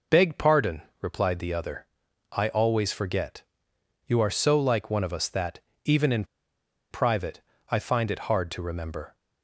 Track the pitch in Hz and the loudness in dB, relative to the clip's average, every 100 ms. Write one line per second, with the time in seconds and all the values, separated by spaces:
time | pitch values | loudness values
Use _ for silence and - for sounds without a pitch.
0 | _ 165 190 - 151 151 107 76 - _ | _ 4 4 2 4 4 2 -6 -14 _
1 | 92 - 95 90 87 85 82 73 _ _ | -8 0 0 0 -2 -4 -6 -10 _ _
2 | _ _ _ - 107 107 113 113 101 - | _ _ _ -2 0 2 2 2 -2 -4
3 | 95 95 76 - _ _ _ _ _ _ | -2 -2 -4 -10 _ _ _ _ _ _
4 | _ 120 104 - 147 147 135 113 - 104 | _ 0 2 2 2 2 2 0 0 -2
5 | 92 82 - 98 87 - _ _ - 151 | -2 -4 -4 -4 -4 -8 _ _ 0 2
6 | 143 117 101 _ _ _ _ _ _ - | 2 0 -4 _ _ _ _ _ _ -2
7 | 123 107 87 - _ _ _ 113 - 123 | 0 0 -4 -10 _ _ _ -4 0 -2
8 | 113 92 - 104 87 - 85 85 82 78 | 0 -4 0 0 0 -6 -6 -6 -6 -8
9 | 73 _ _ _ | -10 _ _ _